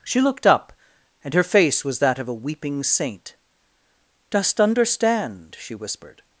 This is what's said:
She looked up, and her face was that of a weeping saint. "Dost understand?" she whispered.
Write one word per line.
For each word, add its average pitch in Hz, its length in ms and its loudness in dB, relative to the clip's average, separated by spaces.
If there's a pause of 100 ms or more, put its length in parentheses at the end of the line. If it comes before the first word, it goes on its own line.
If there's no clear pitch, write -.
She - 180 0
looked 269 260 2
up, - 260 4 (500)
and 139 100 -8
her 175 100 2
face 175 420 2
was 135 140 -4
that 131 200 2
of 123 80 -8
a 123 60 -6
weeping 143 500 -6
saint. - 520 -4 (920)
"Dost 196 300 -2
understand?" 214 1000 0
she - 160 -12
whispered. - 460 -12 (200)